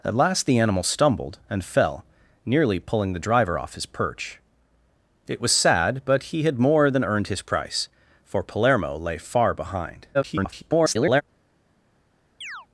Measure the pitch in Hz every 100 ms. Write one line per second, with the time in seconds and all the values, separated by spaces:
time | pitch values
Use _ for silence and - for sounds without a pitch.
0 | 95 110 165 185 - 120 113 95 - -
1 | 151 98 69 - _ 101 - - 87 69
2 | - _ _ _ - 139 135 90 - 110
3 | 98 90 104 120 98 80 - - - -
4 | 90 58 - - _ _ _ _ _ _
5 | _ _ - 131 117 - - 95 87 131
6 | - 135 - 165 156 127 127 156 143 131
7 | 98 104 98 95 - 80 - - - _
8 | _ _ _ 101 - 101 120 127 73 76
9 | 82 80 - 120 110 82 85 95 80 -
10 | - - - 101 95 - - 160 156 110
11 | 117 135 - _ _ _ _ _ _ _
12 | _ _ _ _ - - 960